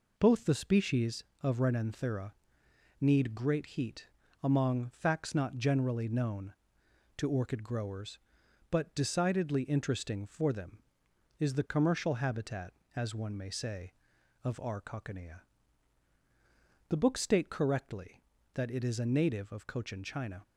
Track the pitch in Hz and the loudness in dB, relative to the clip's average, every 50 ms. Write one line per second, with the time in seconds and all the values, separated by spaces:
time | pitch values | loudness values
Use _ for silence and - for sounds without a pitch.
0 | _ _ _ _ - 226 240 - - - 143 - - - 196 202 - - - 123 | _ _ _ _ 6 6 6 6 4 0 0 0 2 4 4 4 4 2 0 0
1 | 117 113 113 - - _ _ _ - 139 123 117 131 127 120 117 110 110 107 - | 0 0 -4 -8 -14 _ _ _ -2 -2 0 2 2 2 2 0 -2 -4 -4 -4
2 | - 123 110 98 95 107 _ _ _ _ _ _ _ _ _ _ _ _ _ _ | -4 -4 -4 -4 -6 -10 _ _ _ _ _ _ _ _ _ _ _ _ _ _
3 | 135 139 143 139 131 117 110 107 120 143 147 151 - - - - 131 110 - - | 4 4 6 6 4 0 -2 -2 0 0 0 0 -4 -6 -4 -4 -4 -4 -6 -12
4 | - _ _ _ _ _ _ _ - 135 139 135 131 131 127 123 120 123 _ - | -20 _ _ _ _ _ _ _ 2 4 4 4 4 2 2 0 -2 -6 _ 0
5 | - 165 160 160 - - - 156 135 127 143 123 117 139 139 135 131 127 120 117 | 0 0 0 0 -4 -2 0 0 0 0 -4 0 2 2 4 4 2 2 0 -2
6 | 113 110 110 123 123 113 104 98 95 104 - _ _ _ _ _ _ _ _ _ | -2 0 0 0 0 0 -2 -6 -8 -12 -14 _ _ _ _ _ _ _ _ _
7 | _ _ _ - - 139 143 131 123 - 135 110 107 - 120 113 104 101 98 95 | _ _ _ -4 -2 0 0 0 0 0 -4 -6 -4 -4 -4 -4 -4 -4 -6 -8
8 | 104 - - _ _ _ _ _ _ _ _ _ _ _ - 160 156 - _ - | -10 -12 -14 _ _ _ _ _ _ _ _ _ _ _ 0 0 0 0 _ -2
9 | 135 - - 180 175 185 190 190 180 143 143 135 127 - 147 139 - - 127 - | -2 0 2 2 2 2 2 0 0 2 0 0 2 2 0 2 2 2 -2 0
10 | - - 110 98 101 - - - 160 147 120 104 90 85 - - _ _ _ _ | -2 -4 -4 -4 -6 -10 -4 0 0 2 2 0 -6 -10 -14 -20 _ _ _ _
11 | _ _ _ _ _ _ _ _ 151 143 131 143 143 _ - 151 151 165 170 - | _ _ _ _ _ _ _ _ -2 0 2 0 -2 _ 2 4 4 4 2 2
12 | - 165 143 117 139 135 117 113 110 - 113 98 90 87 _ _ _ _ _ 123 | 0 -2 -2 0 0 -2 -2 -4 -6 -6 -8 -8 -8 -10 _ _ _ _ _ -4
13 | 120 110 110 110 110 107 104 98 95 95 - - - 117 104 92 90 95 _ _ | -4 -4 -4 -4 -6 -4 -6 -6 -8 -8 -8 -6 -6 -6 -6 -8 -10 -14 _ _
14 | _ _ _ _ _ _ _ _ - 127 117 - - 123 107 98 - - - 110 | _ _ _ _ _ _ _ _ -6 -6 -4 -4 -6 -6 -6 -6 -8 -10 -12 -10
15 | _ - 101 92 87 82 82 92 _ _ _ _ _ _ _ _ _ _ _ _ | _ -10 -10 -10 -10 -12 -16 -18 _ _ _ _ _ _ _ _ _ _ _ _
16 | _ _ _ _ _ _ _ _ _ _ _ _ _ _ _ _ _ _ 165 156 | _ _ _ _ _ _ _ _ _ _ _ _ _ _ _ _ _ _ 0 4
17 | 214 262 262 - - - 214 180 151 _ - - 156 135 139 127 _ _ - 98 | 4 4 4 2 2 2 2 2 2 _ -2 0 2 2 2 0 _ _ -12 -12
18 | 90 - - _ _ _ _ _ _ _ _ - 123 120 - 127 120 123 113 113 | -12 -14 -20 _ _ _ _ _ _ _ _ -6 -4 -4 -4 -2 -2 -2 -2 -2
19 | 120 117 123 143 165 165 117 101 101 - 110 107 - - - 127 110 - 101 95 | 0 0 2 2 2 2 0 -2 -8 -8 -12 -12 -12 -8 -8 -6 -6 -6 -10 -10
20 | 95 - - 143 127 110 90 90 - _ _ | -10 -10 -8 -8 -8 -8 -10 -14 -16 _ _